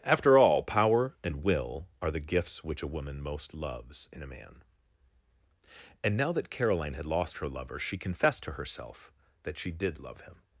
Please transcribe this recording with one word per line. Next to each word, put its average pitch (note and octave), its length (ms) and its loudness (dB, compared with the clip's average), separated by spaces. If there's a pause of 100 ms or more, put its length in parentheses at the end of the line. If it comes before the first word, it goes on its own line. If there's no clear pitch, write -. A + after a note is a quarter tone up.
After C#3 320 6
all, F#2 280 8
power A2+ 600 2
and D2+ 200 -4
will C#2+ 440 0 (140)
are E2+ 80 0
the D#2+ 100 -2
gifts D#2 440 0
which D#2 180 -6
a D2+ 60 -6
woman C#2+ 340 -8
most D2 320 -6
loves B1+ 580 -8
in - 120 -14
a C2+ 40 -12
man. - 360 -18 (1400)
And G#2 140 0
now C#3 140 0
that E3 180 -2
Caroline E2+ 460 0
had C#2 100 -8
lost E2 320 0
her D#2 100 -4
lover, C2 300 -8
she - 220 -4
confessed - 440 2
to - 100 -6
herself - 600 -6 (300)
that - 160 -8
she - 100 -4
did E2 300 -4
love B1 220 -14
him. - 200 -20 (180)